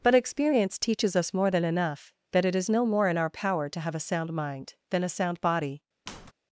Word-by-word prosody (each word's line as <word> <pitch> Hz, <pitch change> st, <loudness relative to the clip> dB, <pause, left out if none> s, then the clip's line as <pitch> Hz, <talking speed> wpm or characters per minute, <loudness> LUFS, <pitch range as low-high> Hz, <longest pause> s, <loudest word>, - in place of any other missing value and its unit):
But 245 Hz, +1 st, +7 dB
experience 255 Hz, -4 st, +2 dB
teaches 215 Hz, -4 st, +1 dB
us 175 Hz, -2 st, +1 dB
more 195 Hz, +1 st, +2 dB
than 180 Hz, -2 st, +2 dB
enough, 165 Hz, -3 st, -2 dB, 0.2 s
that 180 Hz, 0 st, +4 dB
it 185 Hz, 0 st, +1 dB
is 185 Hz, +1 st, 0 dB
no 230 Hz, +2 st, +3 dB
more 210 Hz, -2 st, +3 dB
in 170 Hz, -2 st, +1 dB
our 160 Hz, -1 st, +1 dB
power 165 Hz, -4 st, -2 dB
to 170 Hz, -, -8 dB
have 165 Hz, 0 st, -5 dB
a -, -, -4 dB
sound 165 Hz, 0 st, -3 dB
mind 145 Hz, -4 st, -6 dB
than 180 Hz, -1 st, 0 dB
a 180 Hz, -, -2 dB
sound 175 Hz, 0 st, -2 dB
body. 155 Hz, -5 st, -1 dB
180 Hz, 220 wpm, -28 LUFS, 165-195 Hz, 0.2 s, But